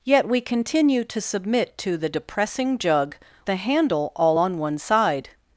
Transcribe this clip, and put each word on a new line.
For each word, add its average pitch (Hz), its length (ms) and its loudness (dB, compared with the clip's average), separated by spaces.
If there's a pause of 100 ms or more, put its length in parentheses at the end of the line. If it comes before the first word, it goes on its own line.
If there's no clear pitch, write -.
Yet 262 240 4
we 240 140 2
continue 247 640 2
to 226 180 -6
submit 208 580 -4
to 175 180 -2
the 156 120 -4
depressing 214 680 -4
jug 151 380 0 (300)
the 196 100 -2
handle 202 600 0
all 165 240 4
on 180 200 0
one 151 200 -4
side. 185 520 0 (260)